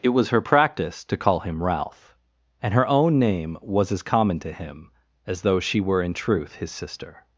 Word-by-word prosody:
It 125 - +4
was 125 -3 +2
her 115 -1 +3
practice 150 +5 +2
to - - -4
call - - +2
him 85 0 -6
Ralph, 90 -3 -4 0.5
and 105 - -2
her 125 +1 +4
own 145 +1 +4
name 85 -9 0
was 100 -1 -1
as 100 -2 -2
common 105 -5 +1
to - - -10
him 75 +1 -14 0.4
as 90 -2 -5
though 95 -2 +2
she 105 +4 0
were 95 -1 +1
in 90 0 -3
truth - - -2
his - - -8
sister. - - -12
100 Hz, 205 wpm, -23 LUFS, 90-125 Hz, 0.5 s, It